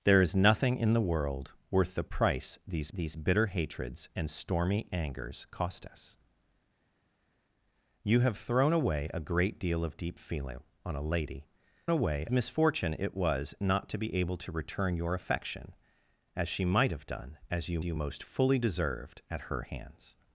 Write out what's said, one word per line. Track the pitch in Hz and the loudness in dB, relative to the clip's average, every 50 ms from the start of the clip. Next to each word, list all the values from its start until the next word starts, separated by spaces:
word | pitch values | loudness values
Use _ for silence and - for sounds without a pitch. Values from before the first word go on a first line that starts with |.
| _ | _
There | 104 98 95 | 8 8 8
is | 92 85 92 | 6 6 6
nothing | 95 95 104 110 - - 127 123 - | 6 6 6 6 6 2 0 2 2
in | 113 107 113 | 4 4 4
the | 117 107 | 4 4
world | 87 82 80 73 71 67 67 65 - - - _ _ | 2 2 2 2 0 -2 -4 -6 -10 -14 -20 _ _
worth | 95 95 90 - - | 4 4 4 4 0
the | 90 85 | -4 -4
price | - - - 117 98 71 65 - - - - _ | -2 0 2 2 2 2 0 -2 -6 -8 -8 _
these | - 85 80 73 - - | -4 -2 -2 -2 -2 -4
these | 92 82 76 | -4 -4 -4
bitter | 76 78 76 - 90 104 110 | -4 -2 0 2 4 4 2
hatreds | 101 90 92 78 73 - - 67 62 64 - - - _ | 2 0 -2 -2 -2 -4 -8 -6 -6 -6 -10 -12 -8 _
and | 95 78 76 | -4 -4 -4
stormy | - - - - 95 85 87 92 101 101 - - | -4 -8 -4 -2 0 0 2 2 0 0 -2 -4
angers | - 87 80 71 65 64 58 58 - - - _ | -4 -4 -2 -4 -4 -6 -8 -8 -10 -12 -14 _
cost | - - 90 87 - - - | -6 -4 -4 -4 -4 -10 -14
us. | - - - - - - _ _ _ _ _ _ _ _ _ _ _ _ _ _ _ _ _ _ _ _ _ _ _ _ _ _ _ _ _ _ _ _ _ _ _ _ _ _ | -14 -14 -16 -16 -16 -18 _ _ _ _ _ _ _ _ _ _ _ _ _ _ _ _ _ _ _ _ _ _ _ _ _ _ _ _ _ _ _ _ _ _ _ _ _ _
You | 104 110 120 | 2 4 4
have | 120 131 101 | 4 2 0
thrown | - - - 120 127 135 151 | -2 -4 0 2 4 4 4
away | 165 165 139 98 80 73 73 - | 2 2 2 2 0 0 -2 -4
a | - 85 | -4 -6
great | 76 - 87 87 90 101 - | -4 0 2 2 2 2 0
deal | - - 87 85 82 82 | -2 -2 0 0 0 0
of | 80 - | -2 -4
deep | - 87 87 85 - | -4 -6 -6 -6 -8
feeling | - - 87 76 69 65 60 64 - _ _ _ _ | -8 -6 -6 -4 -4 -6 -8 -10 -14 _ _ _ _
on | 90 76 | -6 -4
a | 69 | -2
lady, | 73 78 82 85 76 69 69 71 73 _ _ _ _ _ _ _ _ - | -2 0 0 0 -2 -2 -6 -12 -12 _ _ _ _ _ _ _ _ -2
away | 170 151 117 82 76 73 80 - | 0 2 2 2 0 0 -2 0
misfortune | 123 127 113 - - - 160 160 156 - - 80 80 - | 0 0 0 0 0 2 2 2 2 2 -2 -2 0 -2
it | 98 101 - | -4 -4 -2
was | 95 90 82 71 67 71 - - _ | 0 2 2 2 0 -2 -6 -6 _
not | 98 95 95 98 - - | 0 2 2 0 0 -4
to | - | -6
be | 104 110 - - | -6 -4 -2 0
able | 92 90 87 92 | -2 0 0 -2
to | 87 - - | -6 -6 -6
return | 80 80 78 - - - 98 92 87 | -6 -6 -6 -4 -4 -2 0 0 0
your | 82 85 85 90 | 0 -2 -2 -4
affection | 90 - - 65 - - - - - - - - _ _ _ _ _ _ _ _ _ _ _ _ | -4 -2 -4 -4 -4 -4 -8 -10 -10 -12 -14 -16 _ _ _ _ _ _ _ _ _ _ _ _
as | 90 87 | -2 -2
she | - - - 92 | -2 0 0 2
might | 90 92 110 135 120 | 4 4 4 4 2
have | 85 71 - | 0 -4 -6
done | - 62 55 - 65 76 - - - | -8 -8 -8 -8 -12 -14 -16 -8 -4
as | 87 87 82 | -4 -4 -2
you | - 85 82 | -2 -2 -2
you | 85 85 | -2 -2
most | 80 78 76 71 69 - - | -2 -2 -2 -4 -4 -8 -12
fully | - - - 131 131 139 131 | -8 0 2 2 4 4 2
deserved | 117 110 82 90 82 71 64 57 57 - - - _ _ | 2 0 0 0 0 -2 -2 -4 -8 -14 -16 -20 _ _
at | 80 78 | -8 -8
her | - - 69 62 | -4 -4 -6 -6
hands. | - - - 62 55 - - - - - - _ _ _ | -4 -6 -10 -10 -10 -14 -16 -18 -20 -20 -20 _ _ _